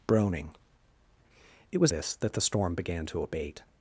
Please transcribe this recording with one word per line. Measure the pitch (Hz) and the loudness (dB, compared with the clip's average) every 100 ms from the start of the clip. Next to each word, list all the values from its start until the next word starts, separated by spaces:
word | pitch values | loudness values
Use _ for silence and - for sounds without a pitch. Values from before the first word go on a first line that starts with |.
| - | 4
BROWNING. | 110 101 82 78 - _ _ _ _ _ _ _ _ - - _ | 4 4 0 -6 -16 _ _ _ _ _ _ _ _ -20 -20 _
It | 180 | 2
was | 165 | 2
this | 78 - - | 2 -6 -4
that | 110 | -2
the | - | 0
storm | - 107 92 | 0 0 0
began | 85 90 85 80 | -2 -2 -4 -4
to | 87 | -4
abate. | 73 80 73 - - _ | -4 -4 -6 -10 -20 _